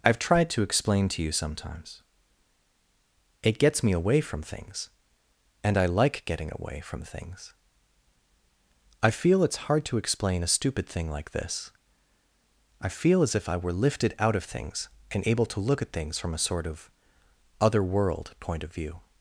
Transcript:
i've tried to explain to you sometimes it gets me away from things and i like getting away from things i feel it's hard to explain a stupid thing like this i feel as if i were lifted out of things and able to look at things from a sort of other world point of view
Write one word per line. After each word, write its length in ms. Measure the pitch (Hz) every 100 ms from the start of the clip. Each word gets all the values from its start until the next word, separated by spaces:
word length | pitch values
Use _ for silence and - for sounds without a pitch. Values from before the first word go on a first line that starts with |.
i've 160 | 117 117
tried 300 | - 170 165
to 120 | -
explain 460 | 101 - - 101 95
to 140 | -
you 80 | 78
sometimes 680 | - 78 78 80 78 - - _ _ _ _ _ _ _ _ _ _ _ _ _ _
it 160 | 110 113
gets 240 | 147 -
me 80 | 113
away 280 | 87 90 147
from 220 | - 78
things 480 | - - - - - _ _ _ _ _ _ _
and 140 | 104 98
i 80 |
like 380 | 90 90 139 -
getting 260 | - 80 78
away 300 | - 80 73
from 220 | - -
things 500 | - - - 92 - _ _ _ _ _ _ _ _ _ _ _ _ _ _ _
i 60 | 113
feel 340 | - 175 190
it's 240 | 165 - -
hard 160 | 151 -
to 120 | 117
explain 440 | - - 101 90
a 140 | 85 -
stupid 320 | 139 98 90
thing 220 | 87 82
like 220 | 76 -
this 400 | 76 80 - - _ _ _ _ _ _ _ _ _ _ _
i 60 | 95
feel 340 | - 165 185
as 140 | 143 107
if 140 | -
i 80 | 87
were 160 | 90
lifted 420 | 87 135 - 113 -
out 160 | 110 107
of 100 | -
things 420 | 60 - - - - -
and 140 | 101
able 220 | 104 117 113
to 140 | -
look 200 | 104 139
at 120 | -
things 260 | - 78 -
from 160 | 87
a 140 | 80 -
sort 180 | 87 82
of 240 | 78 - _ _ _ _ _ _ _
other 240 | - 110
world 520 | 92 98 98 80 - -
point 240 | - 82
of 80 | 80
view 300 | - 78 82 _ _